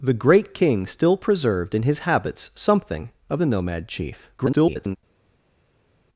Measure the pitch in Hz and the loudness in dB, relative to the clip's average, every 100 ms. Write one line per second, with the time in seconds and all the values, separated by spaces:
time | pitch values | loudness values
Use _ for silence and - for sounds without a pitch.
0 | 135 117 131 190 220 - 175 107 95 - | 0 2 6 6 4 0 0 2 -4 0
1 | 165 190 - 196 127 92 87 110 120 147 | 0 2 0 0 0 -2 -2 -2 -2 -2
2 | 175 143 98 - - - - 208 - 78 | -2 -2 -2 -10 -10 -2 2 2 0 -10
3 | 117 _ _ 151 165 101 90 85 95 - | -10 _ _ -2 0 0 -2 -6 -8 -8
4 | 78 - - - 127 151 156 - 101 95 | -8 -10 -20 -6 -2 2 2 0 -8 -10
5 | _ _ _ _ _ _ _ _ _ _ | _ _ _ _ _ _ _ _ _ _
6 | _ | _